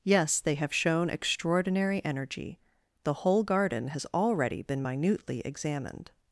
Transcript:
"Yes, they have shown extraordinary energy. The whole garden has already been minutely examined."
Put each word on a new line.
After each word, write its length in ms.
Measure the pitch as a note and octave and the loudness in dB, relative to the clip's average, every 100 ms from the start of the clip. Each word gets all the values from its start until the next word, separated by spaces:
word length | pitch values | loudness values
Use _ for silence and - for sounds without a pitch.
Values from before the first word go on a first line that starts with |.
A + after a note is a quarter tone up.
"Yes, 360 | F#3+ G3 D#3 - | 4 4 4 0
they 160 | - | 0
have 180 | C#3+ D3 | 0 0
shown 360 | - E3+ E3 F3 | 0 2 2 0
extraordinary 920 | - - - E3 F3 F#3 F#3+ G3 G3 | -2 -4 -2 2 2 2 0 0 0
energy. 560 | - C3+ C3 - - - _ _ _ _ | -2 -4 -6 -8 -10 -12 _ _ _ _
The 100 | D3+ | -2
whole 300 | C#3+ F#3 G3+ | 0 2 2
garden 460 | G#3 F#3+ G3 A#2 B2 | 4 2 2 0 -4
has 180 | D3 - | -6 -4
already 480 | E3+ A3 G3 B2 - | 0 2 2 0 -2
been 220 | - C3+ | -4 -4
minutely 580 | C3+ C3 F3 G#3+ - B2 | -2 0 2 0 -2 -6
examined." 720 | - C#3 D#3 D3 B2+ - - _ _ | -6 -6 -4 -4 -6 -10 -16 _ _